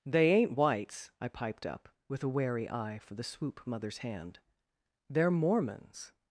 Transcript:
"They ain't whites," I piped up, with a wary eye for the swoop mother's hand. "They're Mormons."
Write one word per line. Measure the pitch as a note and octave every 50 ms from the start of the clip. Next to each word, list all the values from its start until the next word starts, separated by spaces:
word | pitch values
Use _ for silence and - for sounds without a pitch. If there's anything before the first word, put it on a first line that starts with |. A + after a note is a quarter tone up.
| _
"They | C3+ B2 E3 D#3+ D#3+
ain't | F#3 A3 A#3+ - A#2
whites," | C3 D3 D3+ B2 G#2 G#2 - - - - - _ _
I | A#2+
piped | A#2+ - - A#2+ A2 G#2+ - -
up, | E2+ C#2+ - _ - _ _ _
with | _ C#3 C3+ -
a | C3+
wary | C3 C#3+ C3+ B2+ A#2+ A#2 A2+ -
eye | - A#2+ A2 G#2+ G#2+ G#2+
for | - - G#2
the | G#2+ A#2+
swoop | - - - - F#2+ - - -
mother's | B2+ A#2+ A2 G#2+ G#2 - -
hand. | - A#2+ G#2+ F2+ E2 F2 - - _ _ _ _ _ _ _ _ _ _ _ _ _ _
"They're | C3+ D#3 E3 F3+
Mormons." | F3+ E3 D#3 E3+ G#3+ A#3+ D3+ G#2+ G2+ - - - - - - - _ _ _ _